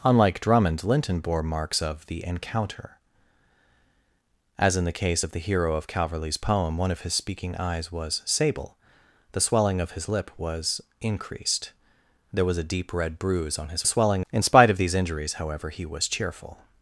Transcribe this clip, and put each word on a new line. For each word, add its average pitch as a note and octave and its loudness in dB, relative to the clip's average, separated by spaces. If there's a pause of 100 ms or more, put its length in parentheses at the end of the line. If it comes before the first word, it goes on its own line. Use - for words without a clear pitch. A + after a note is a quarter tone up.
Unlike A2+ 6
Drummond, G#2 4
Linton G2+ 0
bore D#2+ -2
marks D#2 -2
of D#2 -4
the E2+ -8
encounter. - -6 (1600)
As F#2+ 4
in F2+ 2
the E2+ 0
case E2+ 0
of E2 -8
the E2+ -6
hero E2+ 0
of D#2 -4
Calverley's D#2+ -4
poem, E2+ 0
one F#2 0
of E2+ -4
his F2 -4
speaking F2+ -6
eyes E2+ -4
was D#2+ -6
sable. - -2 (580)
The F#2+ 0
swelling G2+ 2
of E2+ -2
his - -10
lip G2+ -4
was E2 -4 (200)
increased. - -4 (600)
There F#2 2
was F2+ 2
a E2 -2
deep F2+ -4
red D#2+ -2
bruise F2 0
on D#2 -8
his D#2+ -6
swelling. G#2 4
In G#2 2
spite B2 10
of F#2+ 2
these F#2 2
injuries, D#2+ -2
however, D#2 -6
he F2 -8
was D#2+ -6
cheerful. - -6 (220)